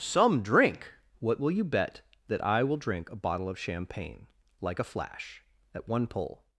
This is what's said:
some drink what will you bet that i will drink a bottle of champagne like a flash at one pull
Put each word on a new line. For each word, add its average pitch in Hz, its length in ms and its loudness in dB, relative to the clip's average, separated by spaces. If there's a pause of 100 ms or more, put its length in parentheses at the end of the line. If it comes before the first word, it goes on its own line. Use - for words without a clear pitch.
some 185 400 4
drink 131 500 4 (280)
what 113 200 0
will 143 120 0
you 202 120 0
bet 117 380 0 (260)
that 104 160 -2
i 110 200 4
will 143 140 0
drink 92 340 -4
a - 80 -12
bottle 92 320 -2
of 92 100 -8
champagne 87 680 -8 (340)
like 90 180 -4
a 120 60 -2
flash - 580 -10 (300)
at - 160 -10
one 117 180 0
pull - 380 -6 (120)